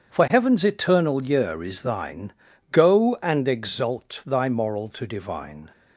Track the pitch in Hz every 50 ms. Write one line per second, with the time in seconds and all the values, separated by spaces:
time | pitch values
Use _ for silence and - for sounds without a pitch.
0 | _ _ - - 165 135 180 254 233 262 247 185 170 208 202 - - 165 185 180
1 | 170 151 135 135 131 131 143 139 113 87 80 82 85 95 92 - - 127 113 98
2 | 80 69 73 80 101 104 _ _ _ _ _ _ _ _ - 160 160 180 196 208
3 | 226 240 240 - - 175 156 147 131 135 127 117 110 107 - - 131 117 127 113
4 | _ _ - - - 135 131 127 127 131 123 113 110 107 107 104 107 107 - -
5 | 120 98 113 101 87 101 87 76 71 73 76 76 78 80 _ _ _ _ _